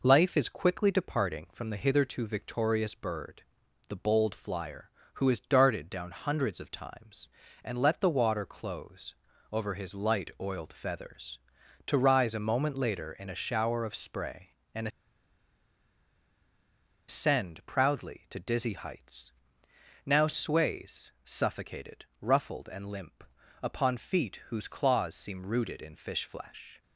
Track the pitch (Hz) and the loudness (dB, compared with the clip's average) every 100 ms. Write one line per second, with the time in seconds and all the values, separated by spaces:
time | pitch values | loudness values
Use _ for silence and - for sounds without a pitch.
0 | 131 139 180 - 127 - 180 - 101 - | 8 8 8 2 -2 2 0 4 2 2
1 | - 120 95 78 82 - 113 104 135 139 | 0 -2 -2 -4 -10 -8 -6 0 2 4
2 | 135 - 110 107 - - 110 113 107 - | 2 -2 -4 -4 -4 -2 0 2 -2 -4
3 | 92 82 - - _ _ _ _ _ 98 | -6 -6 -8 -16 _ _ _ _ _ -4
4 | 107 110 107 - - 87 78 69 - _ | 2 4 2 -2 -6 -4 -4 -10 -16 _
5 | _ - 131 120 _ 135 135 104 78 92 | _ 0 2 2 _ 6 6 2 -6 -8
6 | 90 - - 151 123 - - - - - | -8 -8 -4 0 -2 -4 -10 -10 -12 -14
7 | 110 - - _ - - - 123 139 151 | -12 -10 -10 _ -20 -14 -8 2 2 4
8 | 185 139 113 107 98 - 104 85 - 90 | 2 4 2 2 -4 -8 -6 -6 -8 -14
9 | - - _ _ _ 110 104 92 95 101 | -16 -18 _ _ _ -4 -2 -4 -6 -2
10 | 104 110 - - 98 92 80 - 95 85 | 0 0 -2 -6 -6 -4 -8 -8 -6 -6
11 | - - - - _ _ - - - 135 | -8 -12 -14 -16 _ _ -20 -14 -2 4
12 | 135 131 120 107 107 120 147 135 123 92 | 6 6 4 0 0 0 0 0 -2 -2
13 | 78 - 98 87 - 117 113 117 113 - | -6 -8 -8 -6 -2 0 0 0 -2 -4
14 | - 104 80 71 92 _ _ 113 110 _ | -6 -4 -6 -8 -18 _ _ -6 -6 _
15 | _ _ _ _ _ _ _ _ _ _ | _ _ _ _ _ _ _ _ _ _
16 | _ _ _ _ _ _ _ _ _ _ | _ _ _ _ _ _ _ _ _ _
17 | - - 151 139 92 82 - - 135 143 | 0 2 4 2 -2 -10 -4 2 2 2
18 | 82 - _ 98 90 117 117 101 78 - | -6 -12 _ -10 -2 0 0 -4 -10 -12
19 | - - - _ _ _ _ _ - - | -6 -4 -4 _ _ _ _ _ -20 -14
20 | - 143 156 - - 156 135 80 - - | 2 4 6 4 4 4 2 -2 -8 -10
21 | - _ - - 110 - 95 80 - - | -10 _ -2 2 2 0 -8 -8 -10 -16
22 | - _ 107 139 - 92 - 98 101 101 | -20 _ 2 2 2 -10 -8 -10 -8 -8
23 | 87 _ - _ - - 123 - 131 123 | -10 _ -20 _ -20 -8 -8 0 0 0
24 | - 185 117 - - 110 - - 139 123 | 0 0 0 -6 -6 -2 -2 2 2 4
25 | 87 - - 92 92 120 107 85 80 80 | 2 -2 -4 -4 -2 -2 -2 -6 -12 -12
26 | - 90 - 82 - - - - _ | -6 -6 -6 -10 -12 -16 -20 -20 _